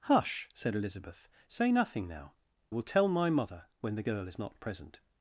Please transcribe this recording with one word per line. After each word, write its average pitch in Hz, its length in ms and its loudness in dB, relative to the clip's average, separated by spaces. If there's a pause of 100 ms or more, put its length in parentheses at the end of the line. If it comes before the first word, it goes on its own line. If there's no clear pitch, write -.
"Hush!" - 480 2
said 113 220 -4
Elizabeth; 101 520 -6 (200)
"say 240 240 2
nothing 214 360 2
now: 73 260 -12 (360)
will 117 140 -2
tell 196 240 4
my 175 220 2
mother 110 360 0 (160)
when 107 140 -2
the 107 80 -4
girl 104 280 -2
is 92 100 -10
not - 220 -8
present. 92 400 -10 (200)